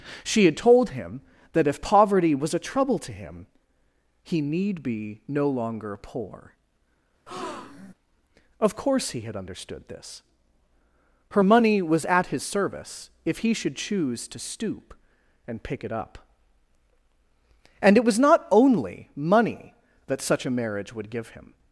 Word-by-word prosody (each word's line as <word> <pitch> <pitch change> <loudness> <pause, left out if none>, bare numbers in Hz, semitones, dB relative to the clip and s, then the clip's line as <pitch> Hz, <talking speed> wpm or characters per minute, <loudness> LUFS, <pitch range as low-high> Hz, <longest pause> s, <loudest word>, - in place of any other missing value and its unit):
She 215 -4 +4
had 160 -3 +4
told 245 0 +6
him 120 0 -11 0.3
that 160 -2 +2
if 145 +1 -2
poverty 200 -5 +5
was 155 +4 -3
a 170 - 0
trouble 250 +4 -1
to 130 - -12
him 90 -4 -17 0.8
he 170 - -3
need 170 +4 -4
be 110 -4 -7
no 145 0 -1
longer 115 -5 -6
poor. - - -13 2.1
Of 215 -3 +1
course 270 -3 -1
he 125 - -8
had 110 0 -12
understood 95 -2 -13
this. - - -16 1.1
Her 200 - +3
money 215 +1 +6
was 160 -1 0
at 180 0 +2
his 145 -5 -5
service 200 -2 -6
if 165 - -3
he 225 0 +1
should 160 -8 -5
choose 150 - -4
to - - -15
stoop - - -9 0.5
and - - -11
pick - - -9
it - - -9
up. - - -9 1.6
And 195 +1 +7
it 245 - +6
was 240 -1 +2
not 320 +4 +5
only 245 +1 +3
money 200 +11 0 0.3
that - - -4
such - - -1
a - - -3
marriage 115 -5 -5
would 110 -2 -12
give 115 -1 -9
him. - - -23
160 Hz, 145 wpm, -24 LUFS, -, 2.1 s, And